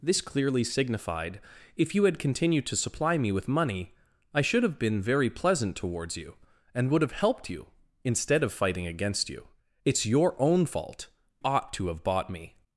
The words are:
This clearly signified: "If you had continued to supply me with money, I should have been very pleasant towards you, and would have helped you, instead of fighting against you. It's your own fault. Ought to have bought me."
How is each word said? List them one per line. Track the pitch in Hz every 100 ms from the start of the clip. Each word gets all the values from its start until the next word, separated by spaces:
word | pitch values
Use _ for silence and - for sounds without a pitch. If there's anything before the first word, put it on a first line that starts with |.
This | 143 190
clearly | - 139 139 127
signified: | 117 - 127 110 - 82 82 95 - - -
"If | - 160
you | 202
had | 196 156
continued | 143 127 170 160 -
to |
supply | - - - 156 170
me | 113
with | 95 -
money, | 143 156 95 90 - _ _ _
I | 147
should | 143 233
have | 240 147
been | 113 107
very | 98 139 123
pleasant | - 175 175 104
towards | - 90 87 82 87
you, | 78 - - _ _
and | 123 127
would | 160
have | 147
helped | - 208 254 -
you, | 82 - _ _ _
instead | 127 117 - 147
of | 127
fighting | - 95 90 87
against | 85 101 98 -
you. | 60 - _ _ _
It's | - -
your | 107 131 175 -
own | 143 180
fault. | 160 - - - - _ _ _
Ought | 131 139 -
to | - 90
have | 82
bought | 98 92 -
me." | 90 82 _ _